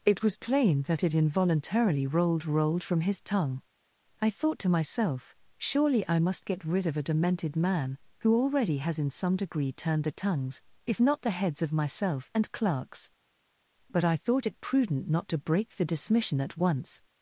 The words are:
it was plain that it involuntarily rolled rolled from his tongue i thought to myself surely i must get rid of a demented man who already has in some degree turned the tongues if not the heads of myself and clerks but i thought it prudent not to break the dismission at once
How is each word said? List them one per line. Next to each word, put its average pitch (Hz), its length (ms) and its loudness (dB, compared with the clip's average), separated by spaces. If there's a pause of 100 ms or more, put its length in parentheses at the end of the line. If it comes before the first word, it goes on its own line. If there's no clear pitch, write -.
it 208 200 2
was 214 140 2
plain 226 460 2
that 160 200 0
it 165 100 0
involuntarily 160 920 2
rolled 165 400 0
rolled 156 340 0
from 165 200 0
his 190 200 -2
tongue 139 400 -2 (580)
i 220 120 0
thought 311 280 -2
to 185 100 0
myself 160 640 0 (240)
surely 285 480 2
i 165 100 2
must 175 300 0
get 185 180 -4
rid 175 220 0
of 147 100 -2
a 147 60 -2
demented 160 520 0
man 160 440 0 (200)
who 226 160 2
already 247 440 0
has 156 180 -2
in 143 140 0
some 185 240 0
degree 156 360 -2
turned 156 320 -2
the 151 80 -2
tongues 139 520 -4 (240)
if 226 140 0
not 277 200 2
the 202 160 -2
heads 180 260 -2
of 151 120 -2
myself 151 600 -2
and 214 200 0
clerks 147 580 -2 (760)
but 175 160 2
i 165 100 2
thought 247 320 0
it - 160 -4
prudent 214 480 0
not 156 200 0
to 160 80 -2
break 165 400 -2
the 175 80 0
dismission 165 560 0
at - 160 -6
once 156 440 -2 (200)